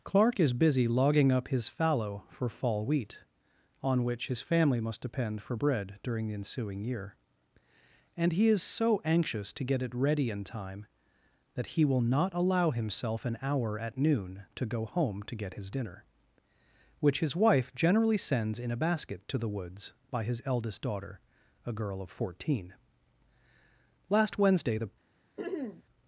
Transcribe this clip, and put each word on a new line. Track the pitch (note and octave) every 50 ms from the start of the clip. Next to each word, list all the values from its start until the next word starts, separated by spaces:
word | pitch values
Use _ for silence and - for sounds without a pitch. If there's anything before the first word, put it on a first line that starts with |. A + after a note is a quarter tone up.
| _
Clark | - - G3 G#3+ A#3+ A#3 -
is | E3 C3 B2
busy | A#2+ D#3+ D#3+ C3+ C3 A#2+
logging | A#2 A#2 B2 C3 C#3+ D3+ D3+ C3+ C3+
up | B2+ B2+ B2 -
his | C3+ B2 A#2 -
fallow | - - D#3+ E3 D#3 A#2+ G#2+ G#2 G2+ G#2 -
for | _ - - C3+ A#2
fall | - - - B2 A2 G#2 G#2+
wheat, | A#2+ D#3 C#3+ G#2+ - - - - _ _ _ _ _ _ _ _ _ _ _ -
on | C3+ C3 B2+ A#2+
which | A#2+ A#2+ A#2+ -
his | - B2+ -
family | - - E3+ E3+ D#3+ D3 B2+ A#2
must | A2 A2+ A2 -
depend | - A#2+ - C#3 A#2+ G#2+ G#2+ G#2
for | - -
bread | B2 A2 C#3+ D3 C3 A2 G2 G2 G2 -
during | - B2 A#2 A2+ A2 G#2+
the | G#2
ensuing | G2+ G2 - - B2+ A#2 G#2 G2 G2
year; | G#2 A#2+ B2+ G#2+ G2 G2 _ _ _ _ _ _ _ _ _ _ _ _ _ _ _ _ _ _ _ _ _
and | - E3+ F3
he | E3 F3 A3+
is | A3 A3 F#3+
so | - - - - A3+ A#3 A3+ - -
anxious | D#3 E3 E3+ D#3 - - G#2+ G2+ -
to | - - C#3
get | B2 C3+ B2+
it | C3 A#2+ B2
ready | B2 C3+ C#3+ D#3 D3 C3+ A#2
in | G#2 G2+ G2
time, | - - A2 G2 F#2+ F#2+ G2+ G#2 _ _ _ _ _ _ _ _ _ _ _ _ _ _
that | B2+ A#2
he | - - E3 D#3
will | C#3 C3+ B2+
not | A#2+ A#2 B2+ C#3 E3+ F#3+
allow | - F3 F3+ F#3 F#3 F3+ F3 D#3+
himself | B2 A#2 A2 G#2+ - - - A2+ A2+ A2 -
an | B2 A2+ -
hour | C3+ C#3 C#3+ C3+ A#2+ A2 G#2+
at | G#2+ A2 A2+ -
noon | B2+ C#3+ D#3+ D3 A2 F#2+ F#2 F#2 F#2+ G2 _ _
to | - B2+
go | A2 A#2 A2+ A2+
home | A2 - F3+ D#3 A2+ F#2+ G2+ G#2
to | - A#2+
get | G#2 G#2+ F#2 -
his | - G2 G2
dinner, | G2+ C3+ B2 F#2+ F2 - _ _ _ _ _ _ _ _ _ _ _ _ _ _ _ _ _ _ _ _
which | - D3 C#3 -
his | E3+ D3 -
wife | E3+ G#3 A3+ D3 C3 B2 - _
generally | - - E3 G3 A3+ A3+ A3+ A3 G3+
sends | - - C#3+ A#2+ A2 G#2+ G#2+ A2+
in | B2 A#2+
a | A#2+
basket | A#2+ D3+ E3+ F3 D3 - - G2 F2 _ -
to | - A#2
the | A2+ G#2+
woods | G#2 G2 F2+ F2+ F2+ G2 - - - _ _ _
by | - A#2+ A2
his | A#2 B2 A2+ -
eldest | C3+ B2+ B2 A2 A2+ G2+ -
daughter, | - B2+ G#2 G2 F#2+ F2+ F#2 - _ _ _ _ _ _ _ _ _
a | B2
girl | A2+ G#2 A2 G2+ G2 F#2+
of | F#2+ -
fourteen. | - - A#2 F#2+ E2+ _ - D#3 C#3+ G#2+ F2 F2 - _ _ _ _ _ _ _ _ _ _ _ _ _ _ _ _ _ _ _ _ _ _ _ _ _ _ _
"Last | G3 G#3+ G#3+ G#3 - -
Wednesday, | G3+ G3 F#3+ E3+ - B2+ A2
the | G#2+ A2 G2+ _ _ _ _ _ _ _ _ _ - F4 E4+ F#4 D#4 C4+ G#3 F3 E3+ _ _ _ _ _